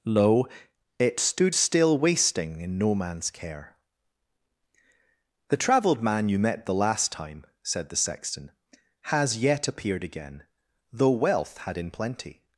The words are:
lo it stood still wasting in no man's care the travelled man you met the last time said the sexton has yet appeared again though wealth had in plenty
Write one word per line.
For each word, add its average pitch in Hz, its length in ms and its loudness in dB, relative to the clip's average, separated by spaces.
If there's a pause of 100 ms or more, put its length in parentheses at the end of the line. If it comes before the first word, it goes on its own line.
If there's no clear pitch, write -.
lo 110 440 4 (500)
it 123 220 2
stood - 360 0
still 160 460 4
wasting 90 600 0
in 92 180 -4
no 104 160 2
man's 87 360 -4
care 76 460 -12 (1700)
the 143 80 2
travelled 208 460 2
man 107 260 0
you 98 100 2
met 107 280 0
the 95 80 -2
last 104 360 0
time 76 340 -12 (180)
said 82 260 -6
the - 80 -8
sexton - 540 -6 (520)
has 143 340 0
yet 139 300 0
appeared 92 380 -4
again 73 400 -12 (480)
though 131 180 4
wealth 120 480 0
had 90 180 -8
in 85 140 -6
plenty 113 520 -10 (160)